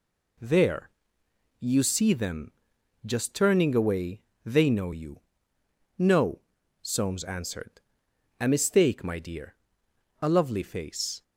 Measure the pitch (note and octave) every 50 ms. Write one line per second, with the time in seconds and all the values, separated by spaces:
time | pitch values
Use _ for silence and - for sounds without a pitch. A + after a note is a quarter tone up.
0 | _ _ _ _ _ _ _ _ A#2 A#2 D3+ F#3 E3+ G#2 D#2 - - _ _ _
1 | _ _ _ _ _ _ _ _ _ _ _ _ A#2+ B2 B2+ C3+ C3 - - -
2 | G#3+ A3 F3+ A#2+ A2 F#2 E2 D#2 D2 - _ _ _ _ _ _ _ _ _ _
3 | - G#2+ B2 A2+ - - _ - G3 G3+ G3 F#3 E3+ D3+ B2+ A#2 A2 G#2+ G2 F#2+
4 | F2+ F2 G2 - _ _ _ _ _ A2+ A#2+ D3+ D#3+ C#3+ A#2+ G2+ F#2+ F2 E2 D#2+
5 | D#2+ D2 C2+ - _ _ _ _ _ _ _ _ _ _ _ _ _ _ _ -
6 | F3+ F#3+ F#3+ E3 A#2+ E2+ - _ _ _ _ _ _ _ _ _ _ - - -
7 | G#2 F#2+ F#2+ F#2 F#2 F#2 F#2 F2+ E2+ - - E2 - - _ _ _ _ _ _
8 | _ _ _ _ _ _ _ _ A#2+ B2+ C#3 D3 - - - G3+ F3 C3+ - -
9 | - F2 E2+ E2 D#2+ E2+ E2 D#2 C#2 - _ _ _ _ _ _ _ _ _ _
10 | _ _ _ _ - D3+ E3 F3+ D#3+ B2+ A2+ G2 F2+ - - F#2+ D#2 D2 - -
11 | - - - - _ _ _